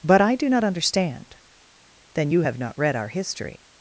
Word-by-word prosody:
"But 190 +4 +7
I 215 +5 +4
do 270 +2 -1
not 250 -3 +3
understand." 180 - -1 0.8
"Then 150 -2 -1
you 170 +2 +3
have 145 -5 -2
not 120 -3 -7
read 150 -1 +1
our 110 -3 -5
history." 185 - -7
170 Hz, 190 wpm, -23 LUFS, 145-195 Hz, 0.8 s, But